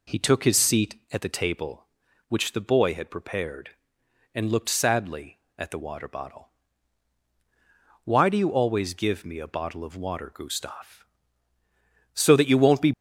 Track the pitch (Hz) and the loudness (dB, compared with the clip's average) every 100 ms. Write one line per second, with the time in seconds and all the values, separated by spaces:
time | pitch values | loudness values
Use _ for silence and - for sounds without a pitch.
0 | - - - 131 120 104 - 117 104 - | -6 -4 2 4 4 2 2 2 0 -6
1 | _ 107 92 - 87 85 76 - _ _ | _ -8 -6 -4 -4 -4 -8 -12 _ _
2 | _ _ _ 113 - 110 101 131 95 80 | _ _ _ -4 -4 -6 0 2 2 0
3 | 82 85 - 98 82 69 65 _ _ _ | -8 -12 -8 -6 -6 -10 -18 _ _ _
4 | _ _ _ 117 110 113 - - 120 117 | _ _ _ -6 -2 -2 -2 0 2 0
5 | 95 76 71 _ _ - 82 82 76 73 | -2 -12 -14 _ _ -12 -10 -8 -10 -10
6 | 73 69 67 - _ _ _ _ _ _ | -12 -12 -12 -16 _ _ _ _ _ _
7 | _ _ _ _ _ _ _ _ _ _ | _ _ _ _ _ _ _ _ _ _
8 | - 117 185 208 185 135 120 110 92 90 | 0 2 4 2 2 2 2 0 -2 -2
9 | 107 95 85 82 76 - 82 82 80 90 | -2 -2 -6 -10 -8 -6 -6 -8 -12 -8
10 | 92 87 69 - 78 - 67 - - - | -6 -6 -10 -14 -10 -10 -10 -16 -20 -20
11 | _ _ _ _ _ _ _ _ _ _ | _ _ _ _ _ _ _ _ _ _
12 | _ - - 143 143 131 135 143 151 - | _ 0 6 6 6 6 6 6 2 2